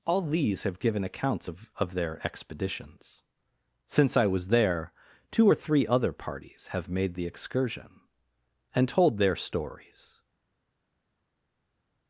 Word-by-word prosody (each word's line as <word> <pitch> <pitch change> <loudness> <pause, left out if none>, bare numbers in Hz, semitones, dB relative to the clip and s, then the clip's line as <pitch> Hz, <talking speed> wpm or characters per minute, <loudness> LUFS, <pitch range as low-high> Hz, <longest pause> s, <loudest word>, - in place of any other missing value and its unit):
All 175 +3 +2
these 150 - 0
have 95 -3 -3
given 105 -3 0
accounts 105 0 -3
of 90 +6 -11
of 95 -2 -2
their 85 -3 -4
expeditions. - - -7 0.6
Since 140 -3 +3
I 110 - +6
was 95 -2 0
there, 90 -7 +2 0.4
two 225 -2 +7
or - - +8
three 145 -7 +2
other 125 +1 +2
parties - - -11
have - - -5
made 95 0 -2
the 90 -1 -4
excursion, 125 +6 -5 0.7
and 130 0 +4
told 160 - +4
their 100 -3 +3
stories. - - -7
105 Hz, 130 wpm, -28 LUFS, 90-130 Hz, 0.7 s, or